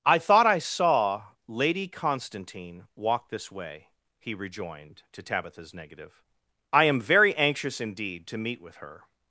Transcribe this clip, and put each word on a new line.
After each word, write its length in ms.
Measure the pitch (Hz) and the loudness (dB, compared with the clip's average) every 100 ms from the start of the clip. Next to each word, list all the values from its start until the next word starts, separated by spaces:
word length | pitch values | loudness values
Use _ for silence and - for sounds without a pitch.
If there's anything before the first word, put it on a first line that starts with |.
'I 140 | 143 165 | 4 2
thought 280 | - 208 233 | 6 6 6
I 100 | 185 | 2
saw 640 | - - 175 135 101 101 104 _ - | -2 0 4 6 4 0 -8 _ -12
Lady 400 | 113 147 175 190 | -2 0 0 -6
Constantine 960 | - 156 135 - 101 90 98 87 87 92 | -4 -2 -2 -4 -12 -10 -12 -14 -16 -20
walk 340 | - 107 117 _ | -4 -2 -2 _
this 220 | 110 - | -10 -10
way,' 380 | 98 82 78 _ _ _ _ | -10 -10 -12 _ _ _ _
he 140 | - | -12
rejoined 720 | 101 98 95 87 76 76 - _ | -10 -10 -8 -10 -10 -18 -20 _
to 100 | - | -20
Tabitha's 520 | - 98 87 - 80 | -4 -4 -4 -14 -16
negative. 500 | 92 78 78 78 _ _ _ _ _ _ | -16 -16 -16 -18 _ _ _ _ _ _
'I 100 | 143 | 4
am 160 | 156 135 | 4 2
very 340 | 107 185 208 | 4 4 4
anxious 440 | 151 147 139 139 - | 4 0 0 -6 -6
indeed 460 | 113 98 104 87 82 | -8 -6 -10 -10 -10
to 100 | 113 | -8
meet 240 | 113 120 | -6 -8
with 160 | 85 - | -14 -16
her.' 260 | 73 80 _ _ _ | -16 -18 _ _ _